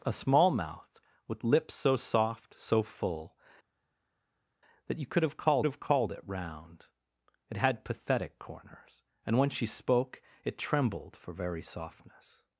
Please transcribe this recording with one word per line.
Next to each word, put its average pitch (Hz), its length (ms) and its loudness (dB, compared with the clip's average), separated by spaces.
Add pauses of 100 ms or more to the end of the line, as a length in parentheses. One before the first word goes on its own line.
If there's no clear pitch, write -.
A 120 100 -2
small 147 360 4
mouth, 85 500 -4 (280)
with 110 160 -6
lips 143 320 2
so 135 200 2
soft, 113 640 -2
so 113 220 2
full, 85 560 -6 (1500)
that - 120 -4
you 147 80 -6
could 175 160 2
have 147 140 -2
called 147 300 2
have 139 140 -2
called 123 320 2
it - 160 -8
round. 85 600 -8 (640)
It 104 60 -6
had 123 280 0
pathetic - 560 -2
corners, - 640 -16 (200)
and 113 140 2
when 139 120 4
she 135 160 -2
spoke - 560 0 (220)
it - 140 -2
trembled 113 580 0
for - 160 -14
very 87 300 -4
softness. - 840 -14 (140)